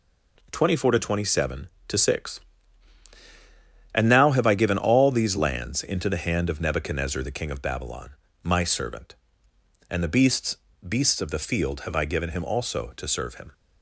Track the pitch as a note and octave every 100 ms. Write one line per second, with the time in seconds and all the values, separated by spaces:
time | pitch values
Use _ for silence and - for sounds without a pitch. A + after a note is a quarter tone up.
0 | _ _ _ _ _ - E3+ D#3+ B2+ A#2
1 | - G#2 G2+ - C2+ C2 C2+ _ - G2+
2 | - - - - _ _ _ _ _ -
3 | - - - - - - _ _ _ -
4 | A2 B2 D3 C3 A2+ G2+ G#2+ G2 G#2+ B2
5 | C#3 B2 A2 E2 D2+ B1 A#1+ C#2 - F#2
6 | G2 F2+ F2 E2+ E2+ D2+ D#2+ E2 - C#2+
7 | C#2 C#2+ C2+ C2+ D2+ C#2 C2+ B1+ A#1+ A#1+
8 | A#1+ - _ _ E2+ F2+ F2 - A#1+ A1
9 | - - _ _ _ _ _ _ _ F2
10 | E2+ A#2+ C3 - - - _ _ F2+ A2+
11 | C#3 - D#2+ D#2 - A2+ C#2 C#2 - E2
12 | D2+ E2 E2 F2 D#2 A2+ A#2+ - A#1 -
13 | - - A#1+ - - _ _ _